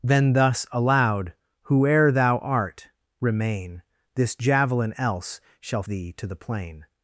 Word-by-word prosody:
Then 140 +1 +4
thus 130 -2 +3
aloud: 120 -7 +1 0.4
"Whoe'er 145 +2 +5
thou 125 -2 +3
art, 125 -8 -4 0.3
remain; 110 -7 -3 0.3
This 125 -4 0
javelin 125 -3 +1
else 110 -9 -4 0.2
shall 100 - -5
thee 95 -3 -8
to - - -9
the 95 -2 -10
plain." 85 -8 -10
120 Hz, 130 wpm, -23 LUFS, 100-130 Hz, 0.4 s, Whoe'er